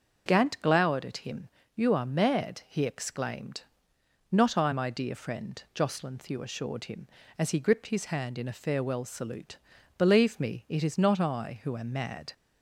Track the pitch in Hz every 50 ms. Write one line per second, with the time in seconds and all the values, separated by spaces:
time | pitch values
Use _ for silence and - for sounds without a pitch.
0 | _ _ _ _ _ - 185 196 247 285 - _ - 156 156 170 180 170 143 131
1 | - 123 - - - 123 - - - - _ _ _ _ _ - 226 247 208 135
2 | 123 127 135 160 202 262 285 208 - - - - - _ - 156 143 120 - -
3 | - - _ - 127 123 117 131 - - - - - _ _ _ _ _ _ _
4 | _ _ _ _ _ _ 185 196 233 240 - 185 156 147 131 131 127 127 120 -
5 | 127 120 - - - - 117 - - - 131 - - _ _ - 156 131 - -
6 | - 131 131 123 - - 139 123 123 123 - - - 135 - 120 - - - -
7 | - _ - - - - - - 160 - - 151 135 - 185 - - - 226 196
8 | - - 170 143 127 123 123 120 120 123 117 - - 160 143 139 127 131 131 123
9 | 123 - - - 127 113 123 - - _ - _ _ _ - - _ _ _ -
10 | 180 185 202 220 233 214 - - 147 113 - 120 _ _ 165 156 156 156 - -
11 | 190 202 202 185 180 151 131 120 113 - 117 113 - 147 120 117 113 120 127 135
12 | 123 - - - - - - _ _ _ _ _